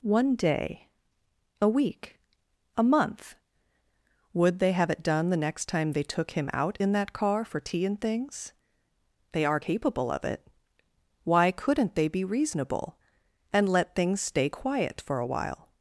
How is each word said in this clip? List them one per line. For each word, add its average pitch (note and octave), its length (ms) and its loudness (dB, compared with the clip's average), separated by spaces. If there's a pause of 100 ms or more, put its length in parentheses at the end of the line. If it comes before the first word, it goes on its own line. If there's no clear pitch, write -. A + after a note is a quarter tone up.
One B3 320 4
day, - 520 -2 (720)
a G#3 80 6
week, B3 500 -2 (560)
a A3+ 60 2
month? - 540 2 (960)
Would F3 240 4
they F#3 140 2
have F3 180 2
it - 140 -2
done D#3+ 260 2
the F#3 80 2
next D#3 300 -2
time D#3 240 0
they D3 100 0
took - 300 -4
him C#3+ 220 -2
out D3+ 260 -2
in G3 140 2
that G3+ 200 0
car G#3+ 320 0
for - 140 -6
tea F3 260 -4
and G3+ 160 -4
things? A#3 520 -6 (800)
They D#3 140 0
are D3+ 140 2
capable D3 520 -2
of - 140 -4
it. - 240 -6 (760)
Why E3+ 260 4
couldn't C#4 460 0
they D#3 100 2
be F#3 160 -2
reasonable F#3+ 760 -4 (560)
and G3+ 160 4
let F3+ 280 2
things F#3 240 0
stay C#3+ 280 0
quiet C4 560 -4
for C#3 140 -4
a A#2+ 80 -2
while? - 440 -6 (120)